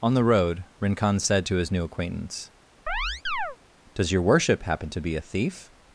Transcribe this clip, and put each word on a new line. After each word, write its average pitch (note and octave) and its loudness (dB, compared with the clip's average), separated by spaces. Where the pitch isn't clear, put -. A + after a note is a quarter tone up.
On A#2+ 4
the B2+ 4
road, F#2 4
Rincon G2+ 2
said F#2+ 2
to F#2+ 0
his F2 0
new F2+ 0
acquaintance, E2+ -8
"Does F2+ -2
your F#2 2
worship A#2+ 2
happen D#2+ -6
to F2 -8
be D#2+ -4
a D#2 -4
Thief?" - -6